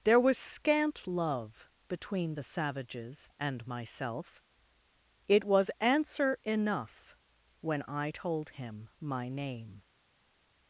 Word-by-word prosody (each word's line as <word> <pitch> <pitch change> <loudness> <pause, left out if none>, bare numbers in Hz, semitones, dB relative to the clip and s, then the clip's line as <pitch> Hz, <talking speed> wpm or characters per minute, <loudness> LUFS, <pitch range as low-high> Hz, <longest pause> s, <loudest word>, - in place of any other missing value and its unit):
There 230 +2 +9
was 260 +1 +6
scant 300 0 +2
love 145 - -3 0.2
between 180 -2 -3
the 145 -2 -6
savages 135 -4 -5
and 130 -4 -4
myself, 120 -2 -7 0.9
it 205 +1 +8
was 195 -1 +5
answer 270 +2 +4
enough 210 - -2 0.4
when 155 -2 -1
I 145 +2 -3
told 155 -1 -4
him 110 -5 -11
my 130 -5 -4
name. 120 -7 -7
150 Hz, 105 wpm, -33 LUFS, 125-205 Hz, 0.9 s, There